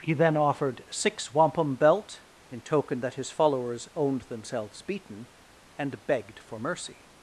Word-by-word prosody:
He 160 -2 +1
then 165 -1 +5
offered 145 -3 +1
six 215 -1 -1
wampum 155 -2 +4
belt, 155 +10 +4 0.3
in 120 -3 -12
token 145 -2 0
that 130 -1 -3
his 130 -2 -6
followers 125 -6 +1
owned 140 -5 0
themselves 110 -2 -8
beaten, 125 - -9 0.5
and - - -6
begged - - -2
for - - -13
mercy. - - -7
145 Hz, 150 wpm, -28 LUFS, 125-160 Hz, 0.5 s, then